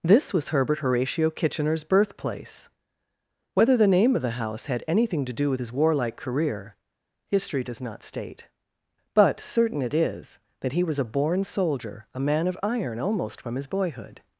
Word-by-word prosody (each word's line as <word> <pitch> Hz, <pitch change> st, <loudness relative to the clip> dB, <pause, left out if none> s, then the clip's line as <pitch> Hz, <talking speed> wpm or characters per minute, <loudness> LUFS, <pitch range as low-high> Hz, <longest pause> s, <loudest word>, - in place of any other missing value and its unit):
This 205 Hz, -, +5 dB
was 175 Hz, -6 st, 0 dB
Herbert 150 Hz, 0 st, +1 dB
Horatio 130 Hz, +4 st, +1 dB
Kitchener's 155 Hz, 0 st, -1 dB
birthplace. 200 Hz, +5 st, -1 dB, 0.8 s
Whether 255 Hz, +2 st, +6 dB
the 220 Hz, -, +6 dB
name 205 Hz, +7 st, +5 dB
of -, -, -1 dB
the 120 Hz, -1 st, -2 dB
house 110 Hz, +1 st, -5 dB
had 125 Hz, -4 st, -3 dB
anything 170 Hz, -, +1 dB
to 125 Hz, -, -6 dB
do 145 Hz, +3 st, 0 dB
with 130 Hz, -, -1 dB
his 120 Hz, -1 st, -7 dB
warlike 145 Hz, -5 st, +2 dB
career, 125 Hz, -7 st, -3 dB, 0.5 s
history 195 Hz, -9 st, 0 dB
does 120 Hz, -2 st, -7 dB
not 120 Hz, -4 st, -8 dB
state. -, -, -9 dB, 0.7 s
But -, -, +6 dB
certain 230 Hz, -11 st, +1 dB
it 125 Hz, +3 st, -3 dB
is, 165 Hz, +1 st, -1 dB, 0.2 s
that 130 Hz, -, -3 dB
he 175 Hz, +3 st, +2 dB
was 155 Hz, -5 st, -2 dB
a 135 Hz, -, +1 dB
born 150 Hz, -, 0 dB
soldier 130 Hz, -, -3 dB
a 130 Hz, -, -6 dB
man 150 Hz, +5 st, +1 dB
of 185 Hz, 0 st, -2 dB
iron 205 Hz, -, -2 dB
almost 180 Hz, -, -2 dB
from 120 Hz, 0 st, -6 dB
his 135 Hz, +1 st, -4 dB
boyhood. 170 Hz, -, -4 dB
150 Hz, 175 wpm, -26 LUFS, 125-185 Hz, 0.8 s, Whether